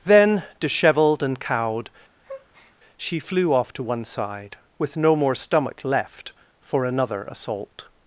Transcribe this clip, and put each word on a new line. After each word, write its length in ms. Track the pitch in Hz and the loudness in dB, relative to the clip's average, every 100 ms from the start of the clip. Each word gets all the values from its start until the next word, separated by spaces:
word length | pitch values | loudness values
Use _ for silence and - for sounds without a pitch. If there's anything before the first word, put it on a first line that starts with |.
Then, 400 | 175 208 208 208 - _ | 6 6 6 2 -4 _
dishevelled 600 | 147 - 165 147 156 151 | -4 2 2 4 2 2
and 180 | 135 127 | -2 -4
cowed, 520 | - 123 117 110 117 - _ _ _ 539 _ _ _ _ _ _ | -4 -2 -2 -4 -8 -20 _ _ _ -18 _ _ _ _ _ _
she 220 | - 165 | -8 -8
flew 360 | - 185 175 | -2 0 2
off 200 | 131 120 | 2 0
to 100 | - | -8
one 220 | 120 117 | -6 -6
side, 520 | 110 - 104 101 101 - _ _ | -6 -6 -6 -8 -14 -20 _ _
with 180 | 175 160 | -6 2
no 180 | 156 | 2
more 200 | 156 139 | 4 2
stomach 460 | 127 - 160 131 - | -2 0 0 0 -6
left 500 | 131 135 - - - _ _ _ | -2 -2 -2 -12 -20 _ _ _
for 220 | - 139 | -4 -2
another 400 | 127 127 123 101 | 0 -2 -2 -4
assault. 600 | - - - 104 - - - _ | -10 -12 -8 -8 -10 -16 -20 _